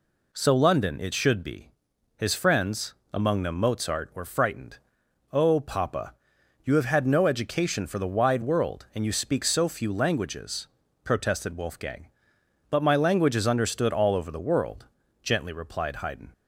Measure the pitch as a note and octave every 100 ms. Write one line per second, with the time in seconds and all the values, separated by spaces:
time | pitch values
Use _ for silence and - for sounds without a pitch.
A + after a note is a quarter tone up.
0 | _ _ _ - C#3+ C3 D#3 F#3 F#2+ C#2+
1 | F#2 - C#3 G#2+ D#2+ G#1+ - _ _ _
2 | _ _ G#2+ - F#3 C#3+ F#2+ G#2+ - _
3 | _ G2+ G#2+ G2+ F2 E2+ A#2 A2+ - D#2+
4 | D#2 F#2+ F2 - A#2 C2 B1 - _ _
5 | _ _ _ C3+ D#3+ D#3 C#3 G2 E2+ C#2+
6 | G#1 _ _ _ _ _ - D3+ B2+ D3+
7 | C3 D3 F#3 A#2+ A2+ - E3+ - F2+ G#2
8 | F#2+ G2 C3 C3 A#2+ E3 F2+ G1+ - G#2+
9 | A2 - - C3+ - - E3 - A2 G2
10 | D3 D3+ F#2 C2 G#1 - - _ _ _
11 | - A2+ - F#2+ G2 E2+ E2+ - C#2+ B1
12 | - _ _ _ _ _ _ D3 D3+ D3
13 | D#3+ F#3+ D#3 A#2 G#2+ A#2+ A2 - A#2 G2
14 | G#2 G2 E2 D#2 G#2 E3 C2 G#1+ - _
15 | _ _ - A2 E2 D#2+ E2 - D#2 C#2
16 | D#2 C2 - _